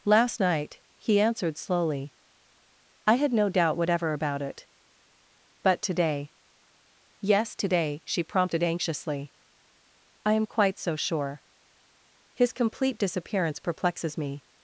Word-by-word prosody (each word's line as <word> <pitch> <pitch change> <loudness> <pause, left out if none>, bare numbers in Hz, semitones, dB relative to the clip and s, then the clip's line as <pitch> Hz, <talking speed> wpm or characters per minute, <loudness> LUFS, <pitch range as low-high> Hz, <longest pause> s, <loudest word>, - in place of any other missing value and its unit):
"Last 225 +4 +5
night," 170 -6 0 0.2
he 210 -2 +3
answered 205 -8 +1
slowly, 155 -7 -2 0.9
"I 215 - +7
had 270 0 +2
no 210 -2 +3
doubt 170 -4 +3
whatever 170 -2 +1
about 145 -1 -2
it. 140 -1 -8 1.0
But 185 0 +3
today" 160 -7 0 0.9
"Yes, 210 +2 +2
today?" 165 -6 0
she 170 - 0
prompted 180 -1 0
anxiously. 160 -4 -2 0.9
"I 210 - +4
am 220 0 +2
quite 200 -3 +2
so 165 -3 -1
sure. 145 -2 -2 0.9
His 245 -1 +2
complete 250 +1 0
disappearance 185 -4 -1
perplexes 170 -2 -2
me. 140 -2 -5
175 Hz, 120 wpm, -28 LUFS, 155-210 Hz, 1.0 s, I